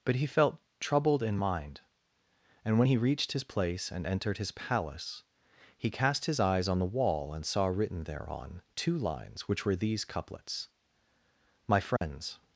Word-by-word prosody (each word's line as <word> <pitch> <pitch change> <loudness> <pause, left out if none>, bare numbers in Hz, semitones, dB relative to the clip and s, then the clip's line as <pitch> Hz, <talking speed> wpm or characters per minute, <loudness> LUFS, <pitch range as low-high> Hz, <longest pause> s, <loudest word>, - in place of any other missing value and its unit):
But 125 - +2
he 135 +4 +2
felt 150 +2 +4 0.2
troubled 145 0 +4
in 110 -3 0
mind; 85 -8 -2 0.8
and 110 +1 +3
when 125 +2 +7
he 130 -2 +5
reached 140 +5 +2
his 140 -2 -1
place 95 -8 -2
and 90 -1 -6
entered 95 +2 -1
his 105 -3 -3
palace, - - -3 0.5
he 115 - -2
cast 135 - +2
his 155 -3 +1
eyes 95 0 +3
on 90 -1 +2
the 90 +2 0
wall 75 - +1
and 80 0 -7
saw 100 -2 +2
written 95 -2 -1
thereon 80 +3 -9
two 170 0 +1
lines 80 - -5
which 100 - 0
were 100 -2 +3
these 110 +3 -1
couplets, - - -6 1.0
"My - - +6
friends! 70 -3 -3
100 Hz, 165 wpm, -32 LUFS, 90-130 Hz, 1.0 s, when